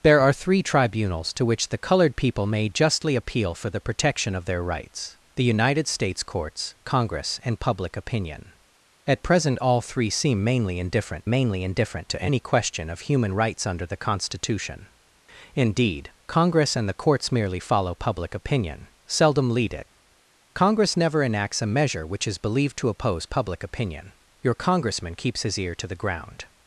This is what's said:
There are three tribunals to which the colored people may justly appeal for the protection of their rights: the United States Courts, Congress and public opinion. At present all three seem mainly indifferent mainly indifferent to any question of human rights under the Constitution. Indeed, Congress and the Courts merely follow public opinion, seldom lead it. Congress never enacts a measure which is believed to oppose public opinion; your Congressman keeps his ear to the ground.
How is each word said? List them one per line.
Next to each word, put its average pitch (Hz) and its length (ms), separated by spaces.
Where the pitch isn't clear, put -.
There 151 180
are 139 120
three 185 300
tribunals 107 680
to 127 120
which 117 240
the 120 80
colored 180 380
people 113 320
may 107 220
justly 156 460
appeal 110 380
for - 160
the 90 120
protection - 520
of 90 120
their 90 180
rights: - 520
the 131 80
United 123 440
States - 360
Courts, - 500
Congress 110 600
and 117 140
public 98 360
opinion. 87 580
At 139 160
present 156 380
all 123 200
three 113 300
seem 107 340
mainly 110 360
indifferent 90 500
mainly 113 340
indifferent 92 460
to - 120
any 123 200
question - 480
of 85 100
human 120 340
rights 110 320
under 90 200
the - 180
Constitution. - 840
Indeed, 110 560
Congress 165 480
and 110 140
the - 120
Courts - 300
merely 98 300
follow 92 340
public 90 400
opinion, 92 520
seldom 143 440
lead 117 220
it. - 140
Congress 208 440
never 156 260
enacts 104 380
a 117 60
measure 104 380
which 92 220
is 101 180
believed 131 340
to 131 100
oppose 95 360
public 98 380
opinion; 92 480
your 120 140
Congressman 110 600
keeps - 280
his 104 140
ear 90 180
to - 120
the 90 160
ground. - 440